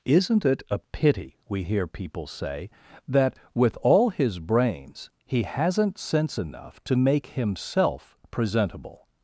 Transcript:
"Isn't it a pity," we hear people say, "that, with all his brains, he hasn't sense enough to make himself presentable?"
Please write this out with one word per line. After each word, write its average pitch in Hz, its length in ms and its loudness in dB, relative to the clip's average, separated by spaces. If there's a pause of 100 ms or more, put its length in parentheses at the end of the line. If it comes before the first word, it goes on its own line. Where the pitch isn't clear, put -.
"Isn't 190 400 2
it 135 260 2
a 101 80 -2
pity," - 580 -2 (100)
we 98 160 -2
hear 95 220 0
people 85 400 -10
say, 73 440 -8 (380)
"that, 131 280 2 (180)
with 120 300 2
all 196 260 6
his 117 300 -2
brains, 85 720 -2 (160)
he 123 180 -2
hasn't 185 560 -2
sense 156 400 -2
enough 71 480 -10
to 131 100 2
make 135 320 2
himself 104 920 -2 (140)
presentable?" 104 760 -2 (160)